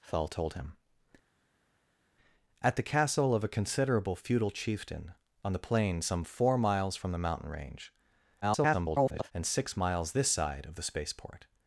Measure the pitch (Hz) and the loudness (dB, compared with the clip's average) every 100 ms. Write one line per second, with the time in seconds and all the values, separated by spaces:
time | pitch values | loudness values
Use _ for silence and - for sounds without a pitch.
0 | - 82 78 - 80 - 73 - _ _ | -2 -2 0 -2 -4 -4 -12 -14 _ _
1 | _ - _ _ _ _ _ _ _ _ | _ -20 _ _ _ _ _ _ _ _
2 | _ _ _ _ _ _ 123 - - 147 | _ _ _ _ _ _ 0 0 0 2
3 | 147 - 135 113 107 - 101 - 135 117 | 4 4 4 4 2 0 0 0 4 2
4 | 95 90 - 120 104 - - 107 - 78 | 2 -4 2 2 2 -2 -4 -4 -6 -10
5 | 82 - _ _ 101 92 - 113 104 85 | -10 -16 _ _ -4 -4 2 2 2 0
6 | - 87 82 - 123 131 107 98 95 - | 0 -2 -2 2 4 4 4 2 0 -2
7 | 95 87 85 82 71 73 69 - - _ | -4 0 0 -2 -4 -8 -8 -12 -16 _
8 | _ _ _ _ 104 107 151 120 82 80 | _ _ _ _ 0 2 4 2 0 2
9 | 135 - - 87 85 - - - 90 87 | 2 0 -6 -4 -2 -2 -2 -2 0 0
10 | 80 131 135 - 76 69 69 80 - 78 | 0 0 0 0 -2 -4 -10 -10 -6 -6
11 | 73 - - - - _ | -6 -8 -12 -18 -20 _